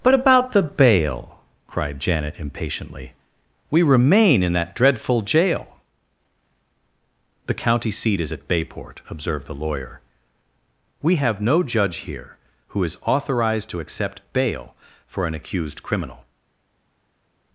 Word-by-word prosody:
"But 255 +1 +7
about 255 -1 +5
the 200 -2 +5
bail," 115 - +2 0.2
cried 70 -2 -5
Janet 75 -1 -2
impatiently. 75 -3 -7 0.6
"We 165 +3 +4
remain 145 - +6
in 90 -1 +1
that 85 +1 -1
dreadful 125 -2 +2
jail!" 160 - +1 1.7
"The - - -1
county 115 -1 0
seat 105 -2 +1
is 80 -2 -3
at 70 -3 -9
Bayport," 80 -8 -4
observed 75 -3 -5
the 70 - -10
lawyer. 75 -4 -6 1.0
"We 170 +4 +3
have 115 -8 -1
no 145 +12 +3
judge 105 - 0
here - - -11 0.3
who 100 - -2
is 85 0 -3
authorized 115 -6 0
to 85 - -5
accept 100 +4 -5
bail 130 -3 -2 0.3
for 95 - -4
an 80 - -4
accused 80 0 -6
criminal. - - -5
105 Hz, 125 wpm, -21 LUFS, 80-135 Hz, 1.7 s, But